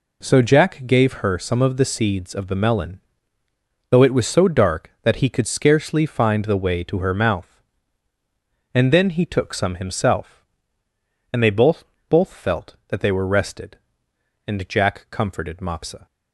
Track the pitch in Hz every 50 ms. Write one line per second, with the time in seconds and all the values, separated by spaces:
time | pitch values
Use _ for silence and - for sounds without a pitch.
0 | _ _ _ _ - - 139 131 117 107 135 143 175 190 - - 127 113 127 123
1 | 131 127 - - - 101 92 90 - - 120 120 131 131 131 131 135 - - -
2 | 117 104 98 95 92 - - 98 98 92 95 95 104 117 117 101 78 82 90 -
3 | _ _ _ _ _ _ _ _ _ _ _ _ _ _ _ _ _ _ 127 127
4 | 131 131 127 131 110 - - 170 185 202 151 120 104 87 80 80 - _ _ _
5 | _ 113 110 - 139 127 - - 107 - - - - 147 151 156 - - - 156
6 | 156 147 - - 120 110 107 107 101 101 101 98 95 90 90 87 87 - - 98
7 | 92 95 92 98 113 117 101 85 - _ _ _ _ _ _ _ _ _ _ _
8 | _ _ _ _ _ _ _ _ _ _ _ _ _ _ - 123 127 131 139 175
9 | 196 196 156 165 175 _ - 139 - - - - 107 92 90 85 92 92 - -
10 | - 131 104 - - _ _ _ _ _ _ _ _ _ _ _ _ _ _ _
11 | _ _ _ _ _ _ - 120 117 110 98 104 120 151 165 - _ _ _ _
12 | _ _ - 160 190 - - - - 95 85 - - - _ _ _ _ - 101
13 | - 101 95 95 95 92 98 101 92 - - - 90 - - _ _ _ _ _
14 | _ _ _ _ _ _ _ _ _ - 107 98 90 _ - 107 98 101 - -
15 | _ _ - - 110 98 - - 82 87 82 90 92 90 85 80 - - - -
16 | - _ _ _ _ _